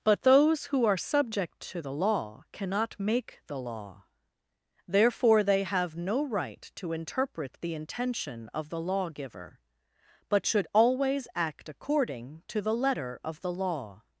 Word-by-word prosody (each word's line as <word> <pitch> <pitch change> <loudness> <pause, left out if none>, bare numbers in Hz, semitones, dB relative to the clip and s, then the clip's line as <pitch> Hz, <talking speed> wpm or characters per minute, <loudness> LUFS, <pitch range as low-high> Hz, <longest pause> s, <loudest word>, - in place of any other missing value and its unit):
But 210 -1 +4
those 290 +4 +7
who 265 -4 +2
are 200 -3 +4
subject 220 - -1
to 175 - -5
the 140 -3 -7
law 150 - -1
cannot 205 +3 -3
make 220 +4 -2
the 140 -2 -6
law. 110 -6 -9 0.8
Therefore 220 +2 +5
they 195 -1 +3
have 180 -4 -1
no 195 +11 -1
right 220 - -5
to 175 -3 -6
interpret 165 - -4
the 170 -1 -3
intention 155 - -4
of 155 -1 -5
the 165 - -4
lawgiver, 155 - -5 0.7
but 205 -1 +2
should 205 -6 +2
always 255 +4 +4
act 165 -2 -3
according 155 - -2
to 215 - -2
the 215 +2 0
letter 235 - -1
of 160 +1 -7
the 180 -1 -3
law. 155 - -4
190 Hz, 150 wpm, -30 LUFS, 155-230 Hz, 0.8 s, those